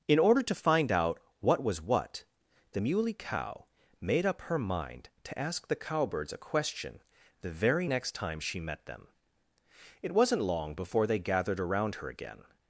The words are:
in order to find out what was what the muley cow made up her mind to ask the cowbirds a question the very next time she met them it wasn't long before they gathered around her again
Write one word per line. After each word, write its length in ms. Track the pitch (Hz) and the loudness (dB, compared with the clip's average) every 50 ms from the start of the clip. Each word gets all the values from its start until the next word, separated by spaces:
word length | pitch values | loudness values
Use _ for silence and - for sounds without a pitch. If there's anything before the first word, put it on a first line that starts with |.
| _ | _
in 120 | - 151 151 | 4 4 6
order 220 | 165 202 233 269 | 8 6 6 6
to 140 | 240 - 202 | 4 0 -4
find 360 | - - 165 156 165 151 113 | 0 2 4 4 4 4 4
out 280 | 101 87 82 85 82 - _ _ _ _ | 4 4 4 2 0 -2 _ _ _ _
what 240 | - 110 165 - 147 | 4 4 4 4 2
was 180 | 113 92 80 | -2 -2 -2
what 420 | 78 95 127 104 - - - - - _ _ _ _ _ _ _ _ _ - | 0 2 2 2 2 -2 -12 -16 -16 _ _ _ _ _ _ _ _ _ -4
the 80 | 101 | -2
muley 360 | 101 127 175 208 226 226 214 | 0 0 0 0 -2 -2 -6
cow 520 | - - - - 82 65 110 - - - _ _ _ _ _ _ _ | -8 -8 -6 -4 -4 -4 -6 -10 -12 -18 _ _ _ _ _ _ _
made 260 | - 87 117 165 180 | -2 0 0 2 2
up 160 | 196 180 - | 0 -2 -4
her 160 | - - 170 156 | -4 -2 -2 -2
mind 500 | 117 95 92 85 73 64 64 65 - - _ _ _ | 0 0 -2 -2 -4 -6 -10 -16 -18 -20 _ _ _
to 140 | - - - | -10 -6 -6
ask 300 | 135 160 170 - - - | -6 -6 -6 -8 -4 -4
the 80 | 156 | -4
cowbirds 560 | - - - 156 156 147 98 - 78 78 - | -4 -4 -6 -2 -2 0 0 -2 -6 -4 -6
a 60 | - - | -10 -14
question 640 | - - - 151 151 - - - - 69 57 - _ _ _ _ _ _ _ _ | -8 -2 -2 0 0 -2 -6 -8 -10 -10 -12 -14 _ _ _ _ _ _ _ _
the 80 | - 90 | -8 -8
very 380 | 80 80 101 117 143 175 185 | -4 2 2 2 2 2 0
next 280 | 160 131 - - - - | -2 -2 -2 -4 -6 -8
time 260 | - - 82 80 80 | -6 -6 -6 -6 -6
she 200 | - - - 90 | -6 -6 -6 -6
met 260 | 82 80 73 - _ | -6 -6 -8 -8 _
them 220 | - 58 53 50 _ _ _ _ _ _ _ _ _ _ _ _ _ _ - - - - _ | -16 -14 -14 -16 _ _ _ _ _ _ _ _ _ _ _ _ _ _ -20 -20 -20 -18 _
it 100 | - 175 | -8 0
wasn't 300 | 175 214 247 247 254 175 | 4 4 4 4 2 0
long 320 | 110 90 85 82 78 76 76 | 2 0 0 -2 -2 -6 -6
before 320 | 87 92 - - 113 107 | -8 -8 0 2 2 2
they 140 | 107 113 101 | 4 0 -2
gathered 400 | 87 98 95 92 90 107 95 90 | 0 0 0 2 2 0 -2 -2
around 360 | 92 87 98 101 107 107 95 | -2 0 0 0 0 -2 -4
her 120 | - - | -6 -10
again 360 | 67 58 - - 55 53 - - _ _ _ _ | -12 -10 -10 -12 -12 -14 -16 -20 _ _ _ _